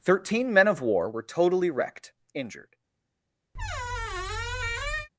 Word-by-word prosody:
Thirteen 200 +7 +2
men 190 -1 +9
of 205 -9 +2
war 115 -2 +1
were 115 +1 -8
totally 180 +1 +2
wrecked, - - -5 0.2
injured. - - -10
185 Hz, 95 wpm, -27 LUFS, 170-200 Hz, 0.2 s, men